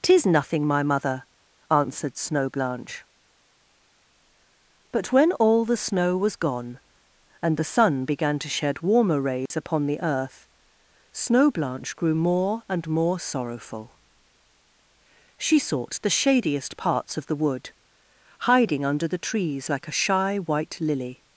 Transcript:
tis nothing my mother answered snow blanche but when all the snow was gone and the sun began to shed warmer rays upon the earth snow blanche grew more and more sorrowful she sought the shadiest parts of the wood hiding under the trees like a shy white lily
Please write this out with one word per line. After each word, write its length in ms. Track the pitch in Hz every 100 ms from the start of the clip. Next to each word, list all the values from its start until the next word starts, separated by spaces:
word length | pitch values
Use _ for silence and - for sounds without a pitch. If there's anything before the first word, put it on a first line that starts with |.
tis 240 | - 370
nothing 400 | 208 160 - 156
my 160 | 147 143
mother 460 | 143 139 143 131 - _ _ _ _
answered 460 | 147 139 - 139
snow 340 | - - 151 135
blanche 540 | 139 131 123 - - - _ _ _ _ _ _ _ _ _ _ _ _ _ _ _ _ _ _
but 180 | 233 -
when 220 | 254 320
all 320 | - 220 226
the 100 | 226
snow 420 | 240 - 185 180 185
was 200 | 208 -
gone 420 | 156 123 120 123 _ _ _ _ _ _
and 140 | 165 156
the 140 | 160
sun 340 | - 214 139
began 340 | 131 147 151 147
to 100 | 147
shed 340 | - 147 139
warmer 380 | 170 233 208 147
rays 360 | 135 127 131 160
upon 320 | - 156 143
the 120 | 147
earth 460 | 170 135 135 - _ _ _ _ _ _ _
snow 380 | - - 240 294
blanche 460 | 185 139 131 - -
grew 180 | 165
more 480 | 160 170 180 190 226 -
and 180 | 180 160
more 320 | 160 165 180
sorrowful 760 | - 139 120 117 - 110 110 _ _ _ _ _ _ _ _ _ _ _ _ _ _ _
she 220 | - 311
sought 400 | - 135 - -
the 120 | 202
shadiest 600 | - 277 262 165 143 - -
parts 420 | 175 127 - -
of 80 | -
the 100 | 147
wood 340 | 151 131 - _ _ _ _ _ _ _
hiding 440 | - 254 220 143 139
under 220 | 147 165
the 160 | 175
trees 440 | - 220 170 139 -
like 200 | 139 -
a 100 | -
shy 380 | - 190 190 202
white 420 | 165 151 160 -
lily 440 | 156 143 127 127 _